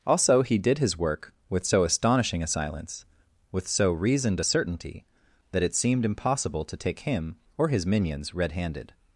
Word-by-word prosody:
Also, 155 -5 +6
he 120 -4 +1
did 125 +7 +2
his 110 - +1
work 80 -2 -4
with 90 0 -2
so 95 - +4
astonishing 115 -1 +2
a - - -4
silence, 75 -2 -5 0.5
with 95 0 -5
so 95 -1 +3
reasoned 110 - +1
a - - -1
certainty, 85 +1 -1 0.5
that 90 -2 -1
it 90 - 0
seemed 120 0 +2
impossible 110 - -1
to - - -11
take - - -5
him 80 0 -4 0.2
or 160 +3 +2
his 100 - -1
minions 80 -8 -1
red 85 -3 -1
handed. 85 -3 -7
95 Hz, 175 wpm, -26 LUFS, 85-120 Hz, 0.5 s, Also